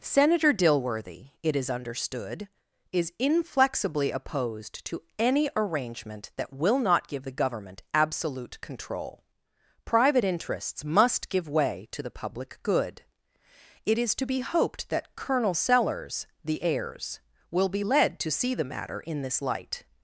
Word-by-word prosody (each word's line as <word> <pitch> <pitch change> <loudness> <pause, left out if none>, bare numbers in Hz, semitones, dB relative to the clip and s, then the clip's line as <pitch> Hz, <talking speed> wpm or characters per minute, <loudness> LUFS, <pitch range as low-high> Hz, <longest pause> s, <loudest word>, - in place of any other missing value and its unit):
Senator 300 +2 +6
Dilworthy, 125 - +1 0.2
it 155 -2 +1
is 130 -2 0
understood, 125 - -5 0.4
is 170 -2 0
inflexibly 265 - +3
opposed 120 -5 -5
to 165 - -6 0.2
any 265 +6 +4
arrangement 120 - -3
that - - -4
will 175 - +2
not 185 -9 +3
give 140 -2 -7
the 135 - -7
government 110 -7 -3
absolute 155 -4 0
control. - - -8 0.6
Private 250 +2 +5
interests 175 -4 -3
must 215 +11 +4
give 185 -5 0
way 150 0 0
to - - -5
the - - -7
public - - -9
good. - - 0 0.9
It 220 +1 +4
is 235 -3 +3
to 265 - -2
be 260 0 0
hoped 335 +6 -1
that - - -3
Colonel 245 -9 0
Sellers, 250 - +2 0.2
the 155 0 -2
heirs, 170 -3 -2 0.3
will 190 +3 +2
be 200 +2 -2
led 255 +9 +3
to 160 - -2
see 250 - +1
the 155 - -1
matter 130 - -6
in 155 -3 -5
this 130 -2 0
light." - - -4
165 Hz, 145 wpm, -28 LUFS, -, 0.9 s, Senator